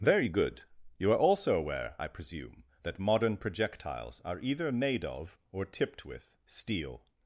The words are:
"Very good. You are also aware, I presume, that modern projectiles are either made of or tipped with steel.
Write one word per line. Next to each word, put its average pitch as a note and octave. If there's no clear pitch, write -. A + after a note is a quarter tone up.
"Very D3
good. D#2+
You F#2+
are A#2
also E3
aware, C#2+
I D2+
presume, D#2+
that F2
modern G#2+
projectiles D#2+
are F2+
either C#3+
made B2
of C#2
or F#2+
tipped -
with -
steel. D2